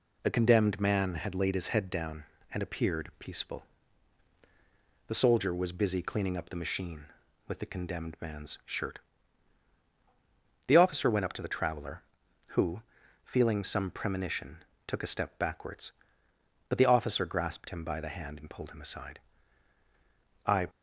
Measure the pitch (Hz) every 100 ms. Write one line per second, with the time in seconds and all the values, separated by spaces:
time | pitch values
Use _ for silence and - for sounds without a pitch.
0 | _ _ 107 120 113 117 107 92 101 101
1 | 95 87 104 90 95 92 - 110 95 87
2 | 80 78 - _ - 101 101 - 107 80
3 | 78 _ - - - 71 - _ _ _
4 | _ _ _ _ _ _ _ _ _ _
5 | _ 113 127 117 95 87 90 87 101 90
6 | - 110 95 90 - 87 82 - 90 78
7 | 76 - _ _ - 95 - 95 87 87
8 | 82 - 80 76 76 - - - 69 -
9 | _ _ _ _ _ _ _ _ _ _
10 | _ _ _ _ _ _ - 160 180 -
11 | 131 107 95 - 85 - 80 76 69 80
12 | _ _ _ _ _ - 90 98 - _
13 | _ _ - 127 117 104 98 104 95 -
14 | 104 95 92 - 67 80 - _ - -
15 | - - 82 _ 85 76 - - - _
16 | _ _ _ _ _ _ _ 101 127 123
17 | 113 - 85 90 85 - - 87 80 78
18 | 78 82 76 73 76 - 78 76 76 -
19 | 69 69 _ _ _ _ _ _ _ _
20 | _ _ _ _ - 101 90 _